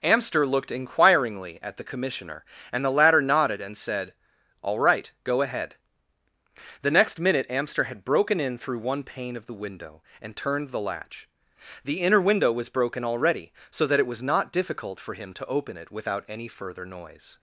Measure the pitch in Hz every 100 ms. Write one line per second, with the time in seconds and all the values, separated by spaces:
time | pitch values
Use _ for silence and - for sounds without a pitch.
0 | 156 233 233 160 139 135 - 127 131 -
1 | 180 170 120 101 90 82 101 - - 127
2 | 131 - 87 78 _ - - 123 135 139
3 | 156 160 135 151 135 101 98 107 - 101
4 | 92 _ _ _ _ _ - 107 151 147
5 | - _ - 127 139 120 80 - _ _
6 | _ _ _ _ _ - - - 143 160
7 | 214 - 180 151 - 131 143 - 123 110
8 | 123 151 202 190 139 123 - 120 117 139
9 | 131 - 123 123 101 104 104 95 80 80
10 | _ - 110 107 143 143 143 120 101 82
11 | - - - _ _ _ - - 139 170
12 | 180 208 185 208 135 117 120 131 123 127
13 | 120 120 151 127 80 _ - - 147 143
14 | 127 110 127 170 - 175 180 - 104 95
15 | - 98 95 92 - 143 139 90 82 104
16 | 110 101 98 110 117 - 95 90 92 90
17 | 82 78 - -